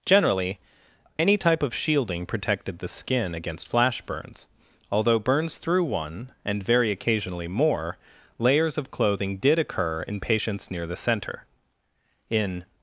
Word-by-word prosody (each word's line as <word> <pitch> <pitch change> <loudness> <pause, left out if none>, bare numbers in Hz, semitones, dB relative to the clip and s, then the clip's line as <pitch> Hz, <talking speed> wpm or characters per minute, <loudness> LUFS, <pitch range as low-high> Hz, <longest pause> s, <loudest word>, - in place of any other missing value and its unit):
Generally, 95 - +4 0.6
any 200 +6 +6
type 165 -4 +3
of 140 -5 -1
shielding 120 - 0
protected - - -3
the - - -5
skin 120 -10 -2
against 80 0 -7
flash 120 +1 +2
burns, - - -10 0.4
although 115 +2 +3
burns 145 +8 +2
through 180 +2 +1
one, 90 - -4
and 100 -1 -2
very 120 +1 +4
occasionally 95 -4 -1
more, 95 - 0 0.4
layers 145 +6 +3
of 145 -2 -4
clothing 100 -1 0
did 145 +11 +4
occur 80 - -1
in 100 -1 -6
patients 110 -3 -1
near 85 -2 -4
the 85 +1 -5
center. 115 -2 -2 0.8
In 95 -5 -1
110 Hz, 140 wpm, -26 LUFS, 95-140 Hz, 0.8 s, any